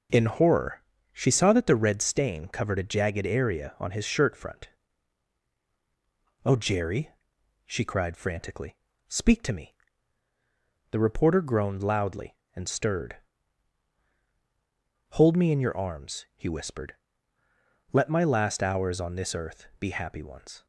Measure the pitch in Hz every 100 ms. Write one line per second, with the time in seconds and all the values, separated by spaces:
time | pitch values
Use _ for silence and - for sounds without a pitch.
0 | _ 123 113 - 170 107 65 - _ _
1 | _ - 135 - 185 233 - 123 107 104
2 | - - 135 80 80 - 107 98 95 104
3 | 104 101 92 117 123 82 69 - 98 104
4 | - - 143 - - - - _ _ _
5 | _ _ _ _ _ _ _ _ _ _
6 | _ _ _ _ 113 131 - 95 82 107
7 | 156 _ _ _ _ _ _ - 113 98
8 | 87 85 95 82 - - 69 _ _ _
9 | _ - - 233 - 92 69 _ _ _
10 | _ _ _ _ _ _ _ _ _ 107
11 | 110 - 156 185 151 113 101 98 98 107
12 | 101 - - _ _ - 90 - 113 92
13 | - - _ _ _ _ _ _ _ _
14 | _ _ _ _ _ _ _ _ _ _
15 | _ - 160 170 170 143 123 87 95 76
16 | 69 - - _ 92 78 - - 69 -
17 | _ _ _ _ _ _ _ _ _ 131
18 | 143 165 170 113 107 - 95 95 95 90
19 | 85 87 90 87 80 - - - 98 -
20 | 82 76 76 67 - -